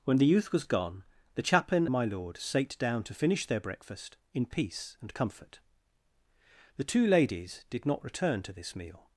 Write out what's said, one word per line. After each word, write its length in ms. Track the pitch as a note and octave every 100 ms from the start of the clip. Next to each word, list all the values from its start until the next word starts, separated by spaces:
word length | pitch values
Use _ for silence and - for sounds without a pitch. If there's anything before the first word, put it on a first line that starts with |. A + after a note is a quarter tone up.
When 140 | - C3
the 80 |
youth 260 | C#3 G3+ -
was 120 | E3
gone, 400 | - G2 F2 F#2+ - _ _
the 80 | -
chaplain 440 | - F3+ - F3 E3
my 160 | B2+ A#2
lord 320 | G2 F2 -
sate 360 | - C3+ C3+ -
down 260 | B2 A#2
to 100 | -
finish 340 | - D#3 F#3+ -
their 120 | A2
breakfast 580 | F#2+ F#2+ - G#2 - - _
in 140 | C3+ A#2+
peace 500 | - G2 - - -
and 120 | G#2+
comfort. 460 | - A#2 - - - _ _ _ _ _ _ _ _ _ - - -
The 80 |
two 200 | C3+ A#3+
ladies 600 | A3+ F3+ C#3+ F2+ F2+ - -
did 160 | B2
not 180 | C#3+ C#3+
return 400 | A#2+ - F3+ A2
to 100 | F#2
this 240 | F#2+ F2+ F#2+
meal. 320 | E2+ F2 _